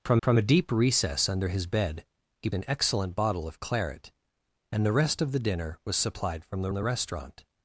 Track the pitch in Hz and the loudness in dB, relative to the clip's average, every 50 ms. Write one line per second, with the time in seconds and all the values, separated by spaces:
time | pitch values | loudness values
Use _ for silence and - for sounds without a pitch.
0 | _ - 123 117 - 127 120 117 107 104 143 180 170 - 120 110 120 131 123 - | _ 4 2 4 6 6 4 4 6 6 4 4 4 2 2 2 4 4 2 2
1 | - 82 69 - - - 98 95 95 90 90 98 90 87 - 110 101 80 78 85 | 0 0 -2 -2 -2 -2 0 -2 -2 0 -2 -2 -2 0 0 0 0 0 -4 -8
2 | - _ _ _ _ _ _ _ - 107 - 92 - - 139 - - - - 104 | -12 _ _ _ _ _ _ _ -6 -4 -4 -4 -4 -4 -4 -2 -2 0 0 0
3 | 95 92 87 - 107 110 98 87 80 80 - _ - - 123 113 95 73 67 76 | -2 -2 -2 0 0 0 0 -2 -4 -8 -8 _ -6 -4 -2 -2 -2 -4 -6 -10
4 | - - _ _ _ _ _ _ _ _ _ _ _ _ - 110 107 104 107 135 | -16 -20 _ _ _ _ _ _ _ _ _ _ _ _ 0 2 2 4 4 4
5 | 156 143 - - 160 139 131 139 113 110 92 85 82 80 78 _ _ - 92 - | 2 2 0 -2 -2 0 0 -2 0 0 -2 -2 -4 -6 -8 _ _ -4 -2 -2
6 | - 113 - - - 90 82 80 - _ - 95 95 92 98 98 104 117 127 - | -2 -2 -2 -2 -4 -4 -4 -6 -8 _ -4 -4 -2 -2 -2 -2 -2 -2 -2 -2
7 | - - 87 78 67 - _ - _ _ _ _ | -4 -6 -6 -8 -8 -12 _ -20 _ _ _ _